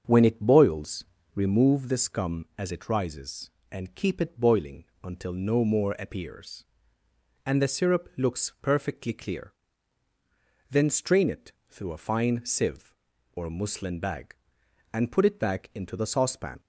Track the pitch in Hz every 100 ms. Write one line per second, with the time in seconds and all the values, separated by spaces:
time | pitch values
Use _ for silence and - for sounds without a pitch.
0 | - 117 113 113 107 143 120 78 73 -
1 | - _ _ - 98 104 135 143 127 127
2 | - - 90 85 80 - 92 85 - 107
3 | 90 73 67 - - _ _ 95 92 -
4 | 190 185 170 117 117 110 71 78 - _
5 | 92 90 92 90 98 117 110 107 101 -
6 | 98 98 82 - - - _ _ _ _
7 | _ _ _ _ - 139 139 - 180 180
8 | - - 127 - - _ - 143 - -
9 | 120 - - 80 - _ _ _ _ _
10 | _ _ _ _ _ _ _ 139 151 -
11 | - 190 156 78 - _ _ - 95 78
12 | - 113 120 120 117 - 98 73 _ _
13 | _ _ _ - 82 85 104 - 95 87
14 | 92 76 - - _ _ _ _ _ 113
15 | 117 - 202 - 104 95 - 104 92 98
16 | 107 - 127 - - -